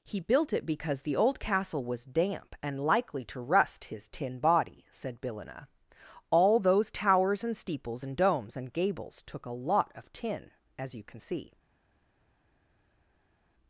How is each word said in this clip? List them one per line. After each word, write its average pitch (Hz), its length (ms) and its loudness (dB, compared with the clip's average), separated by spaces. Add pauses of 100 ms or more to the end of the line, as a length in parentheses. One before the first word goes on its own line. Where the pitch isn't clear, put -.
"He - 160 -6
built 254 360 2
it 175 120 -2
because 151 360 -4
the 143 140 -2
old 233 240 2
castle 190 440 -2
was 120 220 -6
damp, 160 580 -2
and 139 160 -4
likely 156 460 0
to - 160 -10
rust 151 440 2
his 104 220 -8
tin 127 320 -6
body," 151 500 2
said 123 320 -8
Billina. 104 480 -10 (640)
"All 196 280 6
those 190 320 4
towers 196 520 2
and 233 120 -2
steeples 135 500 -4
and 135 120 -6
domes 143 400 2
and 127 180 -8
gables 165 500 -4
took - 220 -12
a 123 60 -8
lot 139 440 0
of - 180 -16
tin, 196 380 -6 (260)
as 135 180 -8
you 107 80 -10
can - 160 -18
see." - 340 -8 (2250)